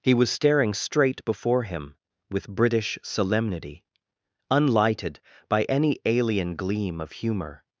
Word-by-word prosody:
He 130 -1 +5
was 125 0 +3
staring 145 -7 +3
straight 135 +5 +1
before 120 +2 +1
him 85 -9 -8 0.4
with 100 0 -4
British 115 +1 +1
solemnity, 95 -7 -2 0.7
unlighted 115 -6 +2 0.3
by 105 0 +2
any 145 +2 +2
alien 110 -7 +1
gleam 95 -2 -3
of 80 -2 -10
humor. 90 -10 -4
110 Hz, 125 wpm, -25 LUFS, 95-125 Hz, 0.7 s, He